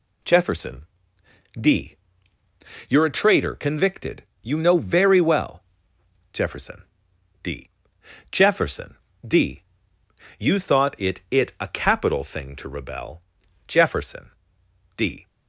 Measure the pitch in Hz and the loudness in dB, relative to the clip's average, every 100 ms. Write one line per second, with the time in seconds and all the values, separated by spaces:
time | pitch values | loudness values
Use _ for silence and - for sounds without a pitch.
0 | _ _ - 175 175 85 - 64 - _ | _ _ 2 2 2 -4 -6 -12 -20 _
1 | _ _ _ _ _ - 147 110 - _ | _ _ _ _ _ 0 2 2 -2 _
2 | _ _ _ _ _ _ - - - 139 | _ _ _ _ _ _ -20 -20 0 2
3 | 156 - 214 180 82 60 143 151 190 - | 2 2 2 2 0 -4 -4 0 -2 -2
4 | 67 - _ _ 110 156 165 175 98 170 | -10 -10 _ _ -6 0 2 2 2 2
5 | 196 190 165 147 67 - _ _ _ _ | 4 4 4 0 -2 -12 _ _ _ _
6 | _ _ _ - 90 - - - _ _ | _ _ _ -4 -4 -4 -12 -14 _ _
7 | _ _ _ _ 90 73 _ _ _ _ | _ _ _ _ -10 -10 _ _ _ _
8 | - - _ - 196 185 76 - - - | -20 -20 _ 2 2 4 -4 -4 -10 -18
9 | _ _ 113 165 82 - _ _ _ _ | _ _ 0 2 2 -6 _ _ _ _
10 | _ _ - - 113 196 - 135 139 - | _ _ -20 -4 -2 -2 2 2 2 0
11 | 95 - _ 135 123 _ - - - 220 | -4 -4 _ 0 0 _ -10 -2 0 2
12 | 90 73 69 - 69 69 - 69 67 64 | 0 -2 -6 -10 -10 -14 -12 -12 -10 -12
13 | 58 - _ _ _ _ - 160 165 78 | -12 -16 _ _ _ _ 0 2 2 0
14 | - - - _ _ _ _ _ _ - | -4 -10 -16 _ _ _ _ _ _ -4
15 | 101 60 _ _ | -4 -4 _ _